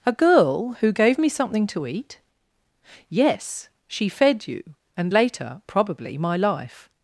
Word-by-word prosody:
"A 245 Hz, -, +3 dB
girl 245 Hz, -, +4 dB
who 220 Hz, -1 st, +3 dB
gave 220 Hz, +5 st, +4 dB
me 315 Hz, -1 st, +2 dB
something 240 Hz, -8 st, -2 dB
to 170 Hz, -8 st, -7 dB
eat?" 210 Hz, -, -10 dB, 0.9 s
"Yes. -, -, -1 dB, 0.2 s
She 210 Hz, -3 st, -3 dB
fed 275 Hz, +1 st, +2 dB
you, -, -, -9 dB, 0.3 s
and 175 Hz, +1 st, -3 dB
later 225 Hz, -3 st, 0 dB
probably 185 Hz, -8 st, -3 dB
my 170 Hz, +2 st, -2 dB
life." 195 Hz, -, -3 dB
215 Hz, 145 wpm, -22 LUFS, 180-245 Hz, 0.9 s, girl